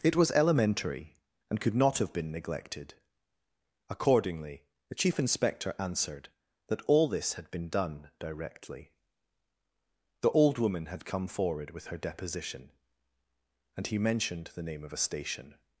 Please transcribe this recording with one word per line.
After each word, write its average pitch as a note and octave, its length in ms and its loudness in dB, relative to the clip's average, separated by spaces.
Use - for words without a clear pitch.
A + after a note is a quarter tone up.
It D#3+ 120 6
was E3 160 6
elementary, G#2 800 4
and G#2+ 100 0
could G#2+ 140 2
not C3+ 240 4
have G2+ 120 0
been D#2+ 200 -4
neglected. D#2 640 -8
Accordingly F2 760 0
the - 60 -8
Chief - 240 0
Inspector - 580 0
answered F2+ 520 -4
that A2 180 -2
all D3+ 200 6
this F#2 260 -4
had - 180 -12
been E2+ 180 -6
done D#2 400 -2
directly D#2 720 -10
the - 100 4
old D3+ 260 4
woman F#2 300 0
had F2 180 -10
come F#2+ 220 -2
forward D#2+ 440 -4
with E2 160 -12
her F2 100 -8
deposition. D#2+ 760 -8
And G2 120 -4
he G#2+ 100 -2
mentioned G#2 580 -2
the F2 80 -6
name D#2 200 -6
of D2+ 100 -10
a D2+ 40 -8
station. - 580 -6